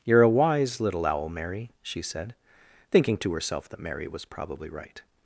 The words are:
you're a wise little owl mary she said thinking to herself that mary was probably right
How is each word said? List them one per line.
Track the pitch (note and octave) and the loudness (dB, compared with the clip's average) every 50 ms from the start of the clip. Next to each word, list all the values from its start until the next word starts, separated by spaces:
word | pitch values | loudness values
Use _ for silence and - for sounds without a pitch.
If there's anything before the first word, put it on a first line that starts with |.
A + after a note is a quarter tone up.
| _ | _
you're | A#2 A2+ A#2 | 6 8 8
a | A#2 A2+ | 8 8
wise | A2+ B2+ D3+ E3 D#3 D3 C#3 B2 A#2+ - | 8 4 4 4 2 0 0 -2 -2 -2
little | A2 G2+ F2+ E2+ E2 | -2 -2 -2 0 -2
owl | D2+ D2+ D2 D2+ D#2+ | 0 0 -2 -4 -6
mary | E2+ E2 D#2+ E2+ F#2+ G#2 A#2 A#2 _ _ | -8 -8 -8 -8 -8 -10 -12 -14 _ _
she | _ - - E2+ | _ -10 -10 -10
said | D#2+ - - D#2 F2+ A2+ - _ _ _ _ _ _ _ _ _ _ _ | -10 -8 -8 -8 -10 -10 -14 _ _ _ _ _ _ _ _ _ _ _
thinking | - F#3+ C#3+ - A2 - | 2 4 4 4 -2 0
to | - G2 E2+ | -2 -4 -4
herself | D#2 - - - C#2+ - - | -2 -4 -6 -6 -8 -8 -10
that | - - | -16 -12
mary | - E2+ C#2+ C#2+ E2 | -10 -10 -8 -8 -8
was | - - D2+ - | -10 -10 -12 -14
probably | _ - - - - C#2 C#2+ D#2 D#2+ | _ -12 -12 -10 -10 -10 -12 -12 -12
right | D#2+ D2+ D#2 - _ - _ _ _ _ _ | -12 -14 -16 -16 _ -20 _ _ _ _ _